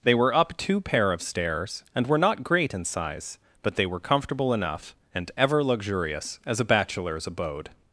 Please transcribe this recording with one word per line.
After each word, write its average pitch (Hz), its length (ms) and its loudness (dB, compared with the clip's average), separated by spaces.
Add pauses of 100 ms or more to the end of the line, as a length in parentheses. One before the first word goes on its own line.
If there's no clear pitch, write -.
They 120 120 6
were 120 180 4
up 160 240 2
two 196 240 -2
pair 107 300 2
of 87 100 -2
stairs, 85 640 -4 (100)
and 120 140 0
were 151 100 4
not 180 260 0
great 170 320 0
in 90 120 -6
size; 78 540 -6 (240)
but 101 140 -2
they 98 100 2
were 90 140 -4
comfortable 135 520 0
enough, 87 420 -4 (200)
and 90 220 -4
ever 143 260 4
luxurious, 98 800 -2
as 113 160 -2
a 123 40 2
bachelor's 90 640 0
abode. 78 440 -6 (220)